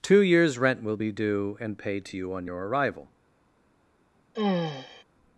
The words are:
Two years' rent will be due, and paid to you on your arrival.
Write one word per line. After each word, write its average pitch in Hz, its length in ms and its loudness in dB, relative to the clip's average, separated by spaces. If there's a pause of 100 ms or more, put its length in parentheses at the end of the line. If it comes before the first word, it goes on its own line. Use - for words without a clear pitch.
Two 202 200 6
years' 170 360 4
rent 127 240 0
will 107 160 -4
be 110 160 -2
due, 101 480 -2
and 107 180 -8
paid 98 280 -6
to - 120 -10
you 92 160 -6
on 90 140 -8
your 90 220 -8
arrival. 107 420 -4 (2250)